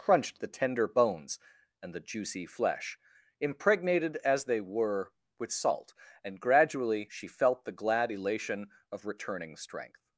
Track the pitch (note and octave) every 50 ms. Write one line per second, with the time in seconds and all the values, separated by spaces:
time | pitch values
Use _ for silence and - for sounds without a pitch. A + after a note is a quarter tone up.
0 | - - F#3+ D#3 A#2 - - - - - - - C3+ B2+ B2+ A#2+ A2 - - B2
1 | A#2+ A2 F#2 D#2 C#2+ - - - _ - - _ _ _ _ _ - F2+ E2 F2
2 | E2 - - A2 G2 - - F#2+ F2 - - - A#2 F#2 D2 C2 - - - _
3 | _ _ _ - _ _ _ _ C#3+ C#3+ C#3+ _ - G3+ G#3+ F3+ F3 F3+ F3+ F3
4 | D#3 E3 D3+ D3 - C#3 C3+ C#3 - B2+ A#2+ A2 G2+ F#2 G2 A2+ A2+ G#2+ G2+ G2
5 | F#2+ - _ _ _ _ _ _ A#2 - - - - C3 - - - - _ _
6 | - - - - - G2+ F#2+ F#2+ - A#2+ C3 C#3+ D#3+ D3+ - C#3 B2 A2+ A2 G#2+
7 | G#2 _ - - - F2 - - C#3 B2+ B2+ - _ A2+ F#2+ F2 G#2 A2 A2 A#2
8 | A#2+ A#2 G#2+ G2 F#2+ G2 A2 A2 - - G#2+ G2+ G2+ G2+ - _ _ _ G#2 G2
9 | - G#2 G2+ - - - G2 F2+ E2+ D#2+ D#2 - - - - D#2 B1 B1 _ _
10 | _ _ _